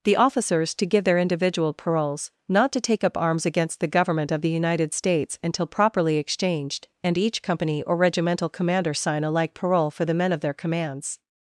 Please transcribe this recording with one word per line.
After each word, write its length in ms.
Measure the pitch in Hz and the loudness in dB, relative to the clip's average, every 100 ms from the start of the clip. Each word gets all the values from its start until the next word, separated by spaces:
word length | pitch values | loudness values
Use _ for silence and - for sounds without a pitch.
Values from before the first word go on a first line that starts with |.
The 120 | - | 4
officers 580 | 196 254 254 - 165 160 | 4 4 2 0 0 0
to 120 | - 180 | -2 2
give 160 | 214 | 2
their 160 | 190 175 | 4 2
individual 540 | 180 170 185 175 160 | 2 0 0 0 -2
paroles 580 | 147 170 165 147 143 - _ - | -2 -2 0 0 -4 -10 _ 0
not 220 | 185 262 | 2 2
to 100 | 254 | 0
take 220 | 226 220 | 0 0
up 120 | 180 | 0
arms 300 | - 165 165 | 0 0 0
against 340 | 170 165 165 - | 0 0 -2 -2
the 80 | 165 | 0
Government 440 | 175 180 160 147 | 0 2 0 -2
of 100 | 156 | -2
the 80 | 165 | 0
United 460 | 165 165 170 156 | 0 0 0 -2
States 440 | - 190 165 - - | -2 0 0 -2 -4
until 240 | 170 - 165 | -6 -4 -4
properly 500 | - 214 196 160 151 | 0 0 2 0 0
exchanged, 720 | 143 - 185 160 143 - - _ | -2 -2 -2 -2 -4 -10 -12 _
and 140 | 180 175 | -2 0
each 240 | 220 - | 0 -2
company 420 | - 165 165 151 | -4 -2 0 -2
or 140 | - 170 | -2 2
regimental 500 | 180 175 170 175 160 | 2 2 0 0 -4
commander 460 | - 175 185 170 | -2 0 2 0
sign 320 | 143 165 151 | -2 -2 -2
a 60 | 156 | 0
like 220 | 165 160 | 0 -2
parole 380 | - 180 180 151 | -2 0 2 2
for 140 | - | -2
the 80 | 165 | -2
men 180 | 165 185 | 0 0
of 80 | 170 | 0
their 140 | - | -2
commands. 680 | - 165 165 156 135 - - _ _ | -4 -4 -4 -4 -8 -10 -12 _ _